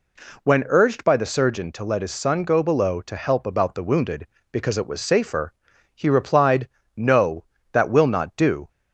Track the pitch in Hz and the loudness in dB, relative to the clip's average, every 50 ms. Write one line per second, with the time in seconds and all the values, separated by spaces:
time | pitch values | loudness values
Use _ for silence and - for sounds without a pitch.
0 | _ _ _ _ - - - - _ 139 139 135 127 - 143 170 214 247 226 - | _ _ _ _ -20 -20 -20 -4 _ 2 2 2 2 2 2 4 4 2 0 -2
1 | - 165 147 120 110 - - 147 135 127 113 104 90 85 - - 107 107 107 101 | 0 2 2 2 0 -4 -2 0 0 0 0 -4 -10 -10 -10 -10 -6 -4 -4 -4
2 | 95 92 - - - 135 151 175 180 175 160 160 156 170 160 127 101 95 90 87 | -4 -6 -8 -4 -4 -2 -2 -2 -2 0 0 0 2 0 0 0 0 0 -2 -4
3 | - - 107 98 - - 135 120 - 107 95 104 95 92 - 95 90 90 135 170 | -8 -10 -12 -8 -2 -2 -2 0 -2 -4 -2 0 -2 -2 -2 -8 -4 -2 0 0
4 | 127 - 80 76 85 _ _ _ _ _ - 117 110 123 107 107 98 - 71 71 | 0 -4 -6 -10 -12 _ _ _ _ _ -8 -4 -4 -2 -2 -2 -4 -6 -8 -10
5 | - - 170 226 233 - - 80 76 76 _ _ _ _ _ _ _ _ _ _ | 0 0 0 0 0 -2 -4 -6 -6 -6 _ _ _ _ _ _ _ _ _ _
6 | - 151 139 131 - - - 147 143 135 131 135 127 _ _ _ _ _ _ - | 0 2 2 2 2 4 2 4 4 4 2 0 -2 _ _ _ _ _ _ -4
7 | 113 127 131 120 101 85 80 82 _ _ _ _ _ _ - 120 101 - 113 147 | 2 4 4 4 4 2 -2 -8 _ _ _ _ _ _ 0 0 0 4 4 4
8 | 160 135 104 90 80 82 _ - 160 143 92 71 73 - _ _ _ _ | 4 4 2 -2 -4 -4 _ 0 0 0 0 -2 -8 -16 _ _ _ _